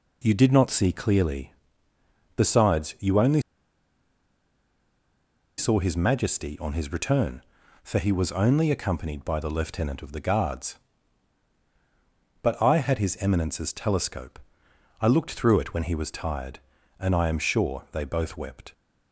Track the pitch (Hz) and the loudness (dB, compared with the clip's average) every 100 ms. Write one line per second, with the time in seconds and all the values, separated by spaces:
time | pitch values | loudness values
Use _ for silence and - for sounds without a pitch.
0 | _ _ 110 101 131 135 127 - 95 - | _ _ 0 6 6 6 4 2 0 2
1 | - 98 82 69 65 _ _ _ _ _ | 2 2 2 -2 -10 _ _ _ _ _
2 | _ _ _ - 107 120 107 80 78 - | _ _ _ -2 2 4 4 2 -2 -4
3 | 98 98 123 151 - _ _ _ _ _ | 2 4 4 2 -2 _ _ _ _ _
4 | _ _ _ _ _ _ _ _ _ _ | _ _ _ _ _ _ _ _ _ _
5 | _ _ _ _ _ - - 107 92 82 | _ _ _ _ _ -6 0 2 2 2
6 | 95 127 104 - 73 76 76 78 71 85 | 2 2 -2 -4 -8 -8 -6 -4 -4 -6
7 | - 139 82 64 _ _ _ _ - 107 | 0 0 0 -4 _ _ _ _ -4 -2
8 | 92 92 90 92 110 147 160 139 - 85 | 0 0 -2 0 2 2 0 -2 -2 -4
9 | 80 73 73 78 76 76 78 - 76 67 | -4 -8 -4 -4 -2 -4 -4 -4 -6 -6
10 | 71 76 92 104 82 64 - - _ _ | -10 -8 -2 -2 -2 -6 -12 -16 _ _
11 | _ _ _ _ _ _ _ _ _ _ | _ _ _ _ _ _ _ _ _ _
12 | _ _ _ _ 120 - 117 156 127 127 | _ _ _ _ -2 2 2 4 2 0
13 | 98 - 98 90 80 - 78 - 110 95 | 0 0 0 2 0 -4 -8 -4 -2 0
14 | - - 64 - - _ _ _ _ _ | -2 -8 -14 -18 -20 _ _ _ _ _
15 | 113 147 - - 117 98 73 87 78 80 | 2 2 -2 0 4 4 2 -4 -2 -4
16 | 78 - 85 73 65 - _ _ _ _ | -4 -6 -6 -6 -8 -14 _ _ _ _
17 | 95 90 82 80 - 117 80 67 - 80 | 0 2 2 0 0 0 -2 -4 -8 -8
18 | 71 82 80 - 67 - - _ _ _ | -4 -2 -4 -6 -12 -12 -20 _ _ _
19 | _ | _